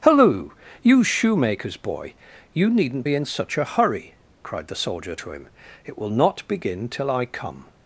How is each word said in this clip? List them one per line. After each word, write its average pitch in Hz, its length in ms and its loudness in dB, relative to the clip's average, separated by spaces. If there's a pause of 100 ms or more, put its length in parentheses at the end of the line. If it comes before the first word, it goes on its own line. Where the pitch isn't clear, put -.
"Halloo, 208 500 6 (280)
you 247 220 6
shoemaker's 123 720 0
boy! 76 380 -8 (360)
you 190 180 0
needn't 139 360 0
be 143 120 0
in 143 100 -2
such - 320 -6
a 147 80 -2
hurry," 151 500 0 (300)
cried 82 240 -10
the - 80 -10
Soldier 85 400 -8
to - 180 -12
him: 71 160 -16 (360)
"it - 120 -14
will 104 140 -6
not 143 360 0
begin 98 420 -6
till 139 200 -6
I 127 160 -2
come. - 460 -12 (140)